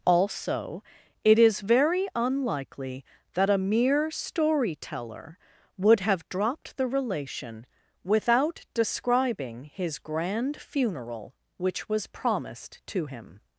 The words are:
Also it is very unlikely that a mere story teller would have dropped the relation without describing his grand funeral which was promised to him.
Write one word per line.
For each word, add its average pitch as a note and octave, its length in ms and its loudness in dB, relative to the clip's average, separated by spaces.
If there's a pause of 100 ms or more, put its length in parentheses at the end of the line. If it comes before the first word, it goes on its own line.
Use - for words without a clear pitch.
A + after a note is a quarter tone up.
Also F3 760 0 (400)
it G#3+ 140 8
is A3 240 6
very D4 540 2
unlikely D#3+ 880 -2 (280)
that G3 160 2
a G3+ 80 4
mere B3 540 2
story D4+ 640 0
teller A#2+ 640 -10 (400)
would G#3 220 6
have F#3 300 -2
dropped G#3+ 480 -4
the C4 100 0
relation D3 800 -4 (380)
without A#3 720 0
describing A3+ 920 -2
his D#3+ 340 -6
grand G3 580 -4
funeral C3+ 760 -4 (240)
which - 320 -4
was G#3+ 180 -2
promised C3+ 800 -4
to D#3+ 200 -2
him. A2+ 360 -10 (200)